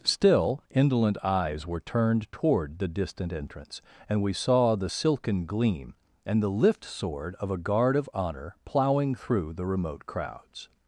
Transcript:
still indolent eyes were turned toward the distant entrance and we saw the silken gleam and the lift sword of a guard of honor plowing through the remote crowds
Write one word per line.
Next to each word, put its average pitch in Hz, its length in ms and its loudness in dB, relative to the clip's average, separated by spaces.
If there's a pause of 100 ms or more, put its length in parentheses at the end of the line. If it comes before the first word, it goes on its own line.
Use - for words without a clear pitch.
still 131 680 4
indolent 123 520 4
eyes 90 440 0
were 85 120 -4
turned 113 520 0
toward 87 480 0
the 98 80 0
distant 87 440 -4
entrance 73 500 -10 (280)
and 107 120 2
we 101 120 0
saw 123 420 4
the 95 140 -2
silken 107 580 -2
gleam 92 500 -2 (300)
and 107 160 2
the 104 80 0
lift 120 360 2
sword 82 540 -8
of 98 120 -4
a 92 60 -2
guard 110 400 0
of 143 160 -4
honor 82 420 -6 (100)
plowing 139 500 0
through 87 380 -2
the 90 120 -6
remote 90 400 -4
crowds - 640 -10 (180)